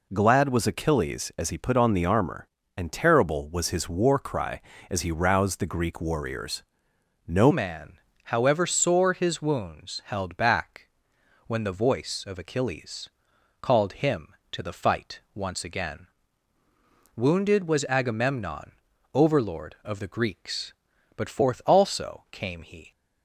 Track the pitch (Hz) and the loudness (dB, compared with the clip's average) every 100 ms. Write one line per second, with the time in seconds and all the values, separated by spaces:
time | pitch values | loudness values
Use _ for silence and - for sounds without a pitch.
0 | _ 98 104 135 143 123 104 - - 139 | _ 2 6 6 4 2 0 0 2 2
1 | 73 60 - - 85 80 - 127 120 95 | 0 -4 -8 -6 -6 -4 0 4 4 4
2 | 85 110 90 - - _ _ - 87 - | 2 2 0 -6 -16 _ _ -10 -8 0
3 | 165 156 87 76 73 87 - 90 - 87 | 4 4 4 -2 -4 -4 -2 -4 -4 2
4 | 127 139 - 76 65 62 - - - 92 | 2 2 -2 -4 -4 -8 -14 -20 -6 -4
5 | 87 80 90 95 98 - 90 85 85 - | -2 0 4 4 2 -2 -6 -2 -4 -4
6 | 80 78 67 64 55 - _ _ _ _ | -4 -4 -4 -8 -10 -12 _ _ _ _
7 | _ _ - 87 127 156 95 80 76 - | _ _ -2 4 6 4 -4 -8 -16 -20
8 | _ _ - 117 127 151 175 - 175 175 | _ _ -4 0 2 2 0 0 2 4
9 | 185 180 180 156 151 139 90 78 92 - | 2 0 -2 -2 -2 -2 -6 -14 -14 -16
10 | - 104 92 90 117 95 - - _ _ | -8 -6 -6 0 2 2 -2 -20 _ _
11 | _ _ _ _ - 113 104 92 120 95 | _ _ _ _ -6 -4 -4 0 0 0
12 | - - 101 92 - 123 127 78 - - | -4 -10 -8 -12 -8 -4 -4 -6 -12 -16
13 | - _ _ _ _ _ - 120 101 - | -16 _ _ _ _ _ 2 2 2 -2
14 | 139 98 76 _ _ - 87 - 120 87 | -4 -4 -10 _ _ -12 -12 -2 0 0
15 | - - _ - 95 87 87 95 85 76 | -4 -20 _ -8 -6 -6 -8 -6 -6 -8
16 | 90 _ _ _ _ _ _ _ _ _ | -20 _ _ _ _ _ _ _ _ _
17 | _ - 127 180 202 208 165 151 139 131 | _ -2 2 2 2 0 2 -2 0 -2
18 | 123 110 127 135 90 73 - _ _ _ | 0 -2 -2 -2 -6 -10 -14 _ _ _
19 | _ 127 156 156 104 80 76 - 107 101 | _ 2 4 4 0 -6 -12 -14 -10 -8
20 | 98 - 117 - - - - _ _ _ | -8 -2 -4 -4 -10 -10 -10 _ _ _
21 | _ - 107 - 131 120 - 180 196 - | _ -10 -8 0 0 2 4 6 6 -2
22 | - - _ - 95 85 80 85 78 _ | -8 -12 _ -10 -8 -8 -14 -20 -20 _
23 | _ _ | _ _